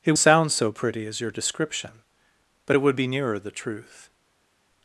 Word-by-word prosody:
It 160 - +4
sound 155 0 +6
so 115 -2 +1
pretty 110 0 -5
as 110 0 -7
your 115 -4 -6
description, - - -4 0.7
but 140 - +3
it 140 - +4
would 140 -2 +4
be 130 -1 -1
nearer 130 -5 -2
the - - -12
truth." - - -12
130 Hz, 175 wpm, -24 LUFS, 110-140 Hz, 0.7 s, sound